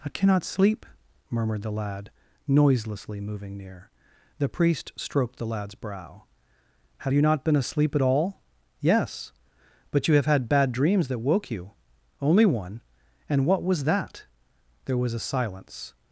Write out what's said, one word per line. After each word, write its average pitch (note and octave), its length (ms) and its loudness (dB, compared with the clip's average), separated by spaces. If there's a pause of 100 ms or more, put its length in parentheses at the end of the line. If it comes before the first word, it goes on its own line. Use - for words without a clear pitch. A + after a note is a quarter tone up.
"I D3 60 -6
cannot F#3+ 340 2
sleep," G#3 440 0 (420)
murmured A2 320 -2
the G#2+ 100 -6
lad, G2+ 380 -6 (380)
noiselessly A2+ 720 2
moving G2+ 340 -8
near. F#2+ 360 -14 (480)
The C#3 100 -2
priest - 460 0
stroked - 420 -4
the A#2+ 80 -6
lad's G#2+ 300 -6
brow. F#2+ 480 -12 (760)
"Have C3+ 140 -2
you C#3+ 80 4
not D#3 240 2
been D3+ 120 2
asleep D3 380 0
at C#3 60 2
all?" C#3 400 0 (400)
"Yes." - 540 -2 (560)
"But C#3+ 160 0
you D#3+ 80 4
have C#3+ 120 4
had C#3 220 2
bad C#3 220 4
dreams D3 380 2
that B2 100 -4
woke C#3+ 320 0
you?" F#2 220 -6 (500)
"Only F3+ 240 6
one." G#2+ 340 -2 (480)
"And C3+ 160 2
what E3 200 0
was F3 200 0
that?" E3+ 400 -2 (600)
There B2+ 140 -2
was A#2+ 160 -2
a A#2 60 -4
silence. - 760 -6 (180)